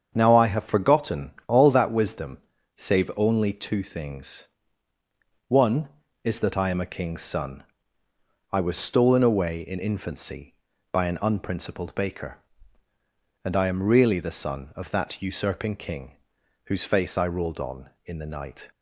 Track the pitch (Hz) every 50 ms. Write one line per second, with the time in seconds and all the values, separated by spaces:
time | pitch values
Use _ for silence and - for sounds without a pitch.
0 | _ _ _ 113 113 113 117 117 117 107 95 110 - - - 104 95 - 143 151
1 | 147 - 90 71 71 71 _ - _ - 113 123 143 147 123 131 113 - 113 113
2 | 110 95 - - 78 67 65 - _ _ _ _ _ _ _ - - - 101 95
3 | 92 - - 101 107 110 113 110 107 101 98 _ - - 107 101 95 - - 85
4 | 76 71 71 69 - - - - - _ _ _ _ _ _ _ _ _ _ _
5 | _ _ _ _ _ _ _ _ _ _ 120 135 127 107 113 147 151 - _ _
6 | _ _ _ _ _ 117 107 - - 101 - 95 95 95 90 90 87 - - -
7 | 90 82 82 - - - - 82 71 67 69 69 - _ _ _ _ _ _ _
8 | _ _ _ _ _ _ _ _ _ _ - 98 87 87 87 - - - - 123
9 | 123 123 127 127 127 120 107 98 87 85 82 85 85 - 95 92 92 104 107 92
10 | - 87 73 - - - - 71 71 - _ _ _ _ _ _ _ _ - 92
11 | 90 87 87 - - 107 110 95 - - 90 85 - - - - 87 87 - -
12 | 98 95 - - - 64 - _ _ _ _ _ - - _ _ _ _ _ _
13 | _ _ _ _ _ _ _ _ _ 95 90 98 95 92 92 92 95 104 117 127
14 | 127 117 98 90 80 85 - - - 76 69 69 67 71 - - 92 - - 98
15 | - - - - 98 95 - - - 101 92 - - 107 101 - - - 85 69
16 | 67 69 _ _ _ _ _ _ _ _ _ _ _ - 98 95 - - - 98
17 | 90 87 - 95 90 90 85 90 85 82 78 - 69 64 65 65 65 - _ _
18 | _ - 85 78 78 78 78 73 71 69 - - - - _ _